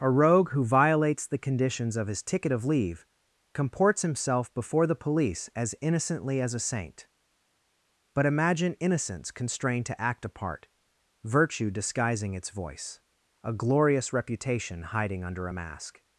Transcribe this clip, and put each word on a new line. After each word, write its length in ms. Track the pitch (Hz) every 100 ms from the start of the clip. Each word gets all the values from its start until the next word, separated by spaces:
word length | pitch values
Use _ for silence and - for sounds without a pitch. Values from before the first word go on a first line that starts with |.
A 60 | 131
rogue 400 | 131 156 180 180
who 160 | 139
violates 600 | 117 131 151 156 151 147 -
the 100 | 143
conditions 580 | - 127 131 - 117
of 120 | 110 104
his 160 | 101
ticket 280 | - 185 156
of 140 | 123
leave 400 | 127 151 95 82 _ _ _ _ _
comports 480 | - 139 - 196 208
himself 500 | 170 139 - 123 120
before 320 | - - 156 165
the 80 |
police 520 | 165 147 156 127 82 -
as 200 | 110 117 -
innocently 640 | 156 165 - 160 117 135
as 140 | 123
a 100 | 117
saint; 420 | - 120 80 - - _ _ _ _ _ _ _ _ _ _
but 120 | - 143
imagine 480 | 147 165 165 180 -
innocence 540 | 175 175 - 87 -
constrained 560 | - 123 - 131 123 120
to 140 | -
act 220 | 117 120
a 60 | 104
part; 380 | - 95 76 - _ _ _ _ _
virtue 480 | 110 135 156 - 110
disguising 640 | 101 - - 117 113 104
its 160 | 92 -
voice; 520 | 101 82 69 - - _ _ _ _
a 80 | 110
glorious 600 | 113 117 139 151 139 -
reputation 720 | 127 - 113 135 120 - 87
hiding 380 | 82 113 107 95
under 280 | 90 90 90
a 40 |
mask. 540 | 87 82 73 - _ _